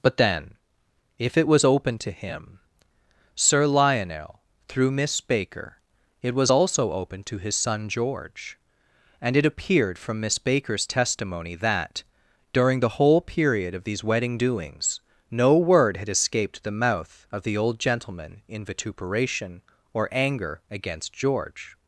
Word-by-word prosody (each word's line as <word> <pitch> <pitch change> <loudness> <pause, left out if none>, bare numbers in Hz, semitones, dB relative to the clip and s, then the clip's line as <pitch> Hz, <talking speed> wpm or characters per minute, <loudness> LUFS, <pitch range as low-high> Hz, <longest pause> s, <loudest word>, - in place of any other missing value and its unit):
But - - +3
then, - - +2 0.7
if 120 +5 -2
it 160 -1 +5
was 150 -2 +6
open 130 -3 +3
to - - -7
him, 95 - -12 0.8
Sir 145 0 +6
Lionel, 130 - +1 0.3
through 130 0 +1
Miss 140 +1 -1
Baker, - - -4 0.4
it 125 0 -3
was 135 0 +3
also 180 +8 +3
open 95 +1 -8
to 105 - -8
his 105 -1 -2
son 110 -2 -1
George. 120 +6 -6 0.6
And 120 +2 -1
it 145 +1 +5
appeared 145 - +1
from 110 -2 -7
Miss 110 0 0
Baker's 125 -6 -1
testimony 90 -8 -2
that, - - -2 0.5
during 130 +1 +3
the 120 -4 0
whole 150 +4 +6
period 115 - -1
of 90 - -9
these 105 -1 -6
wedding 115 +2 0
doings, 115 - -2 0.3
no 125 +6 +5
word 175 - +5
had 105 +2 -9
escaped 100 +1 0
the 105 - -6
mouth 105 -5 -2
of - - -8
the 105 -1 -3
old 115 +1 -1
gentleman 105 - -4
in 105 -1 -11
vituperation 100 -1 -4 0.3
or 110 -1 -2
anger 135 0 -2
against - - -8
George. 135 -1 -4
120 Hz, 145 wpm, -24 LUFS, 105-135 Hz, 0.8 s, was